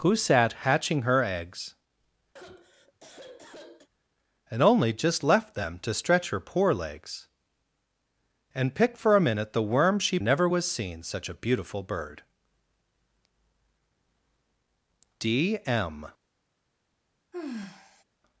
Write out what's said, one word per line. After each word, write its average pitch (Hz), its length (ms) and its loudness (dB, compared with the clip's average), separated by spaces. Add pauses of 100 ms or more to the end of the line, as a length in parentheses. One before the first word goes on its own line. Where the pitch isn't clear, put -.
who 190 140 4
sat 123 460 4
hatching 143 420 0
her 127 200 2
eggs, 90 520 -8 (2750)
And 117 140 2
only 165 300 6
just 156 280 -2
left 185 340 2
them 87 240 -6
to 110 140 -4
stretch 175 360 0
her 98 100 -2
poor 180 340 0
legs, 78 540 -8 (1300)
And 131 220 -2
pick 233 200 2
for 208 200 4
a 196 60 6
minute 107 320 0
the 113 80 2
worm 151 380 2
she 185 200 -2
never 143 280 2
was 175 240 -2
seen 87 320 -8
such - 280 -10
a 87 40 -10
beautiful 104 500 -2
bird. 78 400 -8 (3000)
D 151 460 0
M 85 420 -4 (2250)